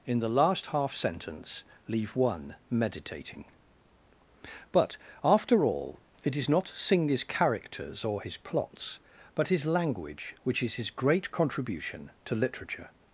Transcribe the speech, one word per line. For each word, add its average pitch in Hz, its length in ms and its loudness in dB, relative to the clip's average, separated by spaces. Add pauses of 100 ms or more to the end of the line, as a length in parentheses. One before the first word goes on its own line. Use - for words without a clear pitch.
in 120 140 2
the 113 100 0
last 147 380 4
half 139 280 0
sentence - 680 -6 (240)
leave 107 280 -2
one 90 400 0 (140)
meditating. 82 760 -4 (1300)
But, 160 240 4 (280)
after 202 400 6
all, 71 360 0 (240)
it 139 120 0
is 139 120 -2
not 160 260 2
Synge's 151 500 2
characters - 800 -2
or 104 180 -2
his - 160 -10
plots, - 600 -6 (340)
but 156 140 0
his 156 180 2
language, 147 800 -2
which 123 180 2
is 117 140 -2
his 117 140 -4
great 156 420 2
contribution 92 800 -2 (140)
to 120 100 -2
literature. - 540 -4 (240)